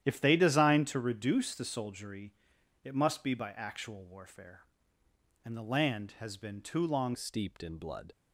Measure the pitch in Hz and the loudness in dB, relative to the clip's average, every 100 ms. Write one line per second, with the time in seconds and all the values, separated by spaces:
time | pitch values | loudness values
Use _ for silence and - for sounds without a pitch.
0 | - - 139 165 180 143 151 147 143 135 | 0 2 4 8 6 8 8 6 4 0
1 | 123 107 120 254 247 - 123 - 107 95 | -2 0 2 2 0 -6 -6 -6 -8 -10
2 | 101 98 104 _ _ _ _ _ 135 135 | -12 -12 -16 _ _ _ _ _ -4 2
3 | 156 - 135 120 104 101 107 - - 101 | 2 2 -2 -2 -4 -8 -10 -8 -12 -12
4 | 92 95 92 - 90 92 _ _ _ _ | -14 -16 -18 -18 -20 -20 _ _ _ _
5 | _ _ _ _ 117 117 110 135 151 107 | _ _ _ _ -10 -10 -2 2 2 0
6 | 101 - 113 101 107 101 - 160 170 139 | -8 -10 -12 -10 -10 -10 -4 -2 0 0
7 | 127 120 - 117 98 - 82 82 82 57 | -2 -4 -4 -4 -4 -6 -10 -8 -8 -10
8 | - _ _ | -12 _ _